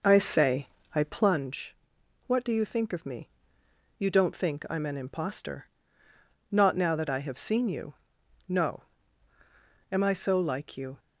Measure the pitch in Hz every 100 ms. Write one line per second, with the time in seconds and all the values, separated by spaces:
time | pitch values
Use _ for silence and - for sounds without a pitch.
0 | 202 202 - - 139 131 - _ _ 151
1 | 151 - 202 165 135 - - _ _ _
2 | _ _ - 247 247 220 214 233 220 170
3 | 135 120 - _ _ _ _ _ _ _
4 | 196 196 185 - 175 147 - 160 151 139
5 | 131 - 160 - - 135 - _ _ _
6 | _ - _ _ _ 202 196 180 175 160
7 | 156 135 143 127 - 226 240 135 - -
8 | _ _ _ _ - 180 151 - _ _
9 | _ _ _ _ - _ _ _ _ 190
10 | 196 190 - 185 170 135 - - 131 139
11 | _ _